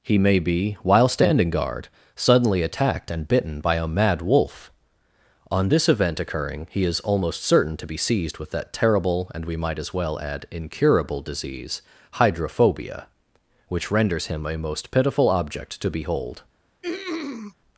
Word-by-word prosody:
He 105 Hz, -, +2 dB
may 100 Hz, -1 st, +5 dB
be, 90 Hz, +5 st, -1 dB
while 105 Hz, +7 st, +7 dB
standing 90 Hz, -8 st, +3 dB
guard, 80 Hz, -1 st, -3 dB, 0.3 s
suddenly 120 Hz, -8 st, +4 dB
attacked 135 Hz, +10 st, -1 dB
and 80 Hz, -2 st, -5 dB
bitten 75 Hz, -1 st, 0 dB
by 85 Hz, +2 st, +1 dB
a 80 Hz, -1 st, -2 dB
mad 95 Hz, +1 st, +1 dB
wolf. -, -, +1 dB, 0.8 s
On 95 Hz, 0 st, +1 dB
this 165 Hz, +1 st, +4 dB
event 100 Hz, -, +2 dB
occurring, 80 Hz, +3 st, -5 dB
he 100 Hz, -, -1 dB
is 85 Hz, -2 st, +1 dB
almost 100 Hz, -5 st, -1 dB
certain 80 Hz, +1 st, +4 dB
to 75 Hz, -, -11 dB
be 80 Hz, 0 st, -8 dB
seized 85 Hz, -4 st, -1 dB
with -, -, -11 dB
that -, -, -6 dB
terrible, 90 Hz, -5 st, +1 dB
and 80 Hz, 0 st, -8 dB
we 85 Hz, -1 st, -5 dB
might 80 Hz, -1 st, -4 dB
as 75 Hz, -, -7 dB
well 85 Hz, -5 st, -3 dB
add 70 Hz, -1 st, -7 dB
incurable 80 Hz, -3 st, +1 dB
disease, 65 Hz, -4 st, -7 dB, 0.3 s
hydrophobia, -, -, +1 dB, 0.6 s
which 85 Hz, 0 st, -4 dB
renders 105 Hz, -6 st, +1 dB
him 75 Hz, -1 st, -6 dB
a 80 Hz, +1 st, -4 dB
most 80 Hz, -1 st, -6 dB
pitiful 135 Hz, +2 st, +3 dB
object 85 Hz, -5 st, -3 dB
to -, -, -1 dB
behold. -, -, -5 dB
85 Hz, 155 wpm, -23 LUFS, 80-100 Hz, 0.8 s, while